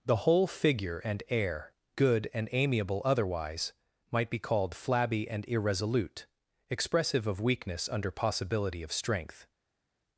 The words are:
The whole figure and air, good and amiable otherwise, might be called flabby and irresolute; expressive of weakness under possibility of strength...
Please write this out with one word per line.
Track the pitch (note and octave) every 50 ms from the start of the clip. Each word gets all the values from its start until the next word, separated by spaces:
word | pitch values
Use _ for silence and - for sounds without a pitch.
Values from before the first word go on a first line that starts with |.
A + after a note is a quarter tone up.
| _
The | - A#2+
whole | G#2 - - E3 F3+ F#3+
figure | - - - - D#3 C#3 G#2 G2 F2 E2+ -
and | - A2 G#2 G2+ - -
air, | B2 A2+ G2+ F2+ D#2+ D2+ - - _ _ _ _ _
good | - C#3 C3 A#2 A2 G#2 - -
and | A#2 A2 -
amiable | - B2+ C#3 C#3+ B2+ A2 G2+ F#2 G2 G2 -
otherwise, | C3 C3+ A#2+ G#2 F#2 F2 E2 D#2 D#2 D#2+ D#2+ - - _ _ _ _ _ _ _ _
might | - A#2 A#2 -
be | - A2
called | - - A#2 G#2 F#2+ F2+ -
flabby | - - - B2+ A#2+ B2 A#2 A#2 G#2+ G#2+ -
and | A2 G#2+ G#2
irresolute; | - A#2+ A2+ G2+ G#2 G2 F#2 G#2 G#2+ A#2+ B2 F#2 - _ - - _ _ _ _ _ _ _ _ _
expressive | B2+ - - - - E3 D#3 - - B2+ G#2+
of | A2 G2 F2+
weakness | G#2+ B2 B2+ - - F#2+ F2 E2+ -
under | - - G#2+ F#2+ F#2+
possibility | - - - A2 - - - F2+ A#2 G#2+ G2+ F#2+ F2 E2+
of | D#2+ D#2
strength... | - - - - A2 F2+ D#2 - - - - _ _ _ _ _ _ _ _ _ _ _ _ _ _